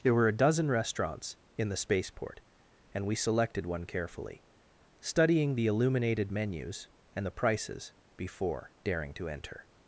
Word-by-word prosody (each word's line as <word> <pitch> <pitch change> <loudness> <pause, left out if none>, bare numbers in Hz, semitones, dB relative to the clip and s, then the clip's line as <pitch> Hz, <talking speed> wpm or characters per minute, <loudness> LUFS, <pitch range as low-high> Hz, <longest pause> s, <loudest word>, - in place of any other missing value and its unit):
There 125 -3 +6
were 115 -1 +7
a 110 0 +2
dozen 155 +4 +5
restaurants 115 -3 -1 0.2
in 110 -2 0
the 95 - -3
spaceport, 95 - -2 0.5
and 100 0 -3
we 105 - +1
selected 110 -4 +1
one 85 0 -4
carefully, - - -7 0.6
studying 160 -5 +4
the 115 -1 +2
illuminated 115 -2 +2
menus 100 -5 -5 0.3
and 100 0 -3
the 90 - -2
prices 110 +3 -1 0.2
before - - -5
daring 75 -3 -3
to 85 0 -7
enter. 75 -3 -10
110 Hz, 145 wpm, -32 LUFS, 95-120 Hz, 0.6 s, were